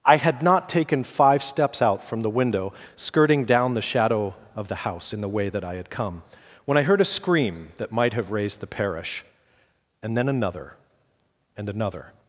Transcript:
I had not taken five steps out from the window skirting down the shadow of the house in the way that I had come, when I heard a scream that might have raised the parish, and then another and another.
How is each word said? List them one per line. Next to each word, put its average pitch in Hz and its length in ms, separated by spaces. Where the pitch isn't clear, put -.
I 147 120
had 139 240
not 175 260
taken 156 360
five 139 400
steps - 380
out 104 220
from 113 180
the 110 80
window 107 440
skirting 151 500
down 123 280
the 113 80
shadow 110 540
of 107 120
the 98 80
house 90 380
in 104 80
the 104 80
way 101 220
that 92 140
I 90 120
had 92 140
come, 90 320
when 143 120
I 143 60
heard 190 180
a 180 40
scream 98 720
that 110 140
might 120 220
have 104 180
raised 104 280
the - 60
parish, 87 600
and 113 140
then 123 120
another 92 460
and 104 100
another. 98 460